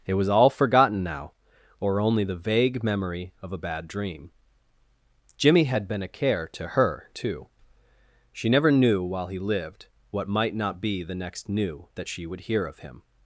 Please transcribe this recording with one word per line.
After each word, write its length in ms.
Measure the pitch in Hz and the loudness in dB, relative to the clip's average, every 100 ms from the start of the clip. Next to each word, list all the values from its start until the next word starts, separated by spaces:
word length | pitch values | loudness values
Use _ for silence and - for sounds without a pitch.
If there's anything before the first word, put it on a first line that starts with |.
It 100 | - | 0
was 140 | 95 98 | 0 2
all 200 | 101 131 | 6 6
forgotten 540 | - 131 127 131 101 | 4 4 6 4 2
now, 300 | 90 73 - _ _ _ _ _ | -4 -6 -12 _ _ _ _ _
or 200 | 101 98 | -2 0
only 240 | 107 113 | 2 2
the 120 | 95 | 0
vague 480 | 90 98 110 127 123 | -4 0 2 2 0
memory 500 | 110 101 92 87 87 _ | -2 -2 -2 -6 -10 _
of 120 | 90 | -12
a 40 | 87 | -8
bad 300 | 87 80 82 | -6 -8 -8
dream. 440 | 101 101 78 71 _ _ _ _ _ _ _ _ _ _ _ | -6 -6 -8 -16 _ _ _ _ _ _ _ _ _ _ _
Jimmy 280 | 139 175 | 4 6
had 220 | 143 120 95 | 4 -2 -2
been 140 | 104 | -6
a 40 | 92 | -6
care 400 | - 139 95 80 | -2 -2 0 -4
to 160 | - 85 | -10 -2
her, 400 | - 110 67 - | 2 2 0 -14
too; 340 | - 117 80 - _ _ _ _ _ _ _ _ | -8 -6 -6 -12 _ _ _ _ _ _ _ _
she 180 | - 113 | -4 2
never 220 | 131 156 | 4 6
knew 320 | 139 123 101 | 6 6 4
while 240 | 90 92 90 | 0 -6 -6
he 120 | 95 | -6
lived 480 | 98 101 80 _ - _ _ | -2 -4 -4 _ -20 _ _
what 180 | 101 95 | -6 -2
might 260 | 101 110 | 0 0
not 260 | 104 104 90 | -2 -4 -2
be 220 | 110 95 | -4 -4
the 120 | 85 | -6
next 340 | 90 90 - - | -8 -8 -10 -4
new 380 | 101 98 71 - | -2 -2 -4 -14
that 120 | - 87 | -12 -10
she 180 | - | -8
would 160 | 82 87 | -10 -10
hear 240 | - 110 | -2 -2
of 140 | 82 73 | -2 -10
him. 240 | 73 60 _ _ | -18 -18 _ _